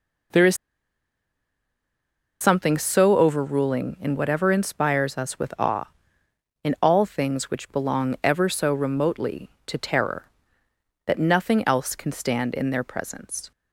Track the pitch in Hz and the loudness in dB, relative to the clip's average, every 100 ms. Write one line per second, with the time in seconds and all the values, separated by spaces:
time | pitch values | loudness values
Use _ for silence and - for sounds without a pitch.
0 | _ _ _ 170 180 - _ _ _ _ | _ _ _ 4 4 2 _ _ _ _
1 | _ _ _ _ _ _ _ _ _ _ | _ _ _ _ _ _ _ _ _ _
2 | _ _ _ _ 202 180 160 151 - - | _ _ _ _ 2 2 2 0 0 4
3 | 190 196 160 147 143 139 139 127 127 - | 4 6 4 2 -2 -2 0 -2 -4 -6
4 | 143 139 147 156 185 190 196 - 151 139 | -4 -2 -2 0 0 0 -2 -2 0 0
5 | 135 - 131 - 131 - 113 107 - _ | -2 -4 -8 -6 -8 -2 -2 -2 -8 _
6 | _ _ _ _ _ _ 151 - 160 180 | _ _ _ _ _ _ -6 2 4 4
7 | 208 - 139 135 - - - 143 135 135 | 2 -2 -4 -4 -6 -8 -6 -4 -2 0
8 | 131 - - 147 185 - 151 139 135 135 | -2 0 0 2 0 0 0 0 -2 0
9 | 151 - 123 - 127 _ - - - 135 | 0 0 -6 -6 -14 _ -10 -10 0 0
10 | 110 - _ _ _ _ _ _ _ _ | 0 -4 _ _ _ _ _ _ _ _
11 | - - 160 180 - 220 - 131 - - | -4 0 4 2 2 0 2 0 -2 -6
12 | 147 - - 120 123 - 135 131 127 - | -8 -4 -2 -2 -2 -2 -2 -2 -4 -8
13 | - - - - - _ _ | -10 -14 -14 -14 -16 _ _